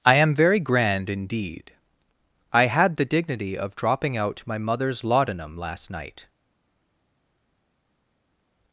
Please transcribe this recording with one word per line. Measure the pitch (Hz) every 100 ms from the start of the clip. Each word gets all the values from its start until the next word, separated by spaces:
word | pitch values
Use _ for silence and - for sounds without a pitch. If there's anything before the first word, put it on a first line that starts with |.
I | 127
am | 135 156
very | 143 165 208
grand | 139 123 110 98 95
indeed; | 98 95 113 92 82 - _ _ _ _ _ _ _ _
I | 120
had | 123 131 185 156
the |
dignity | 135 156 165 117 98
of | 95 98
dropping | - 113 131 147 120
out | 104 - -
my | 107
mother's | 110 117 135 120
laudanum | 113 123 127 92 78 82
last | 82 87 -
night. | 85 73 - - _ _ _ _ _ _ _ _ _ _ _ _ _ _ _ _ _ _ _ _ _ _ _ _